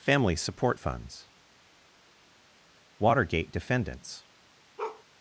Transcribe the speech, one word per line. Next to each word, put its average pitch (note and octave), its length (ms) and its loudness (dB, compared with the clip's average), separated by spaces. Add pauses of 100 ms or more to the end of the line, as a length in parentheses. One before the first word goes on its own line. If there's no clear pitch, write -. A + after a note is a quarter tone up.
family C3 340 4
support - 440 -2
funds B1 500 -8 (1700)
Watergate G#2 500 2
defendants. - 760 -4 (920)